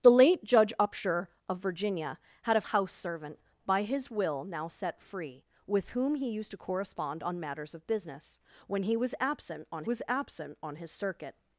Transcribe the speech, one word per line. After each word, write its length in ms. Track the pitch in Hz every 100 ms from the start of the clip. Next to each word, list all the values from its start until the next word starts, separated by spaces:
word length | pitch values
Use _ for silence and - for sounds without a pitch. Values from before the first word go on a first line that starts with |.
The 80 | 247
late 320 | 240 277 359
Judge 300 | - 233 214 -
Upshur, 480 | 208 - 196 170 - _ -
of 120 | 185
Virginia, 580 | 190 175 208 180 151 131 _ _
had 140 | - 220
a 40 |
house 300 | - 208 190
servant 460 | - 180 165 151 - _ _
(by 180 | - 190
his 280 | 208 277 254
will 320 | 214 180 143
now 240 | 180 165 165
set 340 | - 180 -
free), 440 | - 196 151 127 _ _ -
with 240 | 202 -
whom 260 | 240 269 294
he 140 | 254
used 220 | 214 214
to 40 | 196
correspond 680 | - 185 196 - 147 160
on 180 | 175 175
matters 340 | 156 143 151
of 120 | 165 -
business, 520 | 220 165 139 - - _ - -
when 180 | 196
he 120 | 196 226
was 180 | 240 -
absent 460 | 269 294 - 151 -
on 140 | 160
was 180 | 170 233 -
absent 480 | 262 277 - 147 -
on 140 | 156
his 160 | 147 165
circuit. 460 | - 196 175 143 _ _